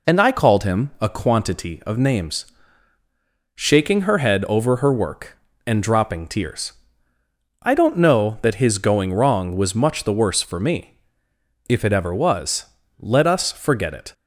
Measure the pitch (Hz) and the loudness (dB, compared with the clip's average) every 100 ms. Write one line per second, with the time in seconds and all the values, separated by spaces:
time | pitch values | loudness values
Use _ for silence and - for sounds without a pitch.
0 | - 180 233 254 131 101 101 92 143 - | 2 4 2 4 4 4 2 -2 -2 -4
1 | 107 - 123 113 98 87 85 78 - 110 | -6 -2 0 0 0 -6 -8 -10 -6 -2
2 | 135 117 80 - - _ _ _ _ _ | 0 0 -4 -10 -12 _ _ _ _ _
3 | _ _ _ _ _ - - 147 151 202 | _ _ _ _ _ -8 2 2 4 0
4 | 190 208 127 98 101 107 120 123 139 127 | 0 0 2 0 0 0 0 0 0 0
5 | 82 - - _ _ _ - 110 101 110 | -4 -6 -18 _ _ _ -2 -2 2 0
6 | 107 85 82 110 82 - - _ _ _ | 0 -6 -6 -6 -6 -10 -14 _ _ _
7 | _ _ _ _ _ _ 233 285 320 175 | _ _ _ _ _ _ -2 2 2 4
8 | 170 117 107 107 113 104 123 98 107 104 | 4 4 2 0 -2 2 0 0 0 0
9 | 95 92 135 104 90 90 95 104 151 - | 0 0 2 0 -2 -2 -2 0 -2 -2
10 | - 104 107 - - 87 120 151 - _ | -4 0 0 -2 -6 -6 -4 -4 -8 _
11 | _ _ _ _ _ _ - 123 107 101 | _ _ _ _ _ _ -4 -2 0 0
12 | 87 92 170 98 67 - - _ _ _ | -2 -2 -2 -2 -4 -8 -10 _ _ _
13 | 104 127 170 180 - - - 123 85 71 | 0 2 2 0 -4 -6 -2 -2 -4 -8
14 | - _ | -18 _